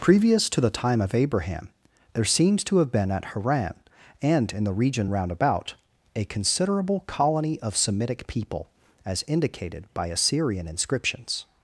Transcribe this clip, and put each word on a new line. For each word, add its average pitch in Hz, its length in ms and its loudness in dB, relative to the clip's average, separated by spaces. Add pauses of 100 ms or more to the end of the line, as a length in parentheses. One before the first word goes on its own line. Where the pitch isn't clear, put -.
Previous 214 480 6
to - 120 2
the 117 100 4
time 123 280 0
of 95 140 0
Abraham, 113 560 0 (440)
there 113 120 0
seems 190 380 2
to 190 160 2
have 143 120 2
been 98 200 2
at 95 240 -4
Haran, 110 400 -2 (440)
and 143 320 2
in 107 120 -2
the 101 100 0
region 113 380 0
round 95 200 0
about, 92 440 0 (420)
a 107 80 -2
considerable 190 760 -2
colony 156 600 0
of 110 160 -4
Semitic 117 500 -2
people, 95 440 -6 (340)
as 95 240 -4
indicated 98 560 -4 (100)
by 87 120 -2
Assyrian 95 640 -2
inscriptions. - 760 -4 (200)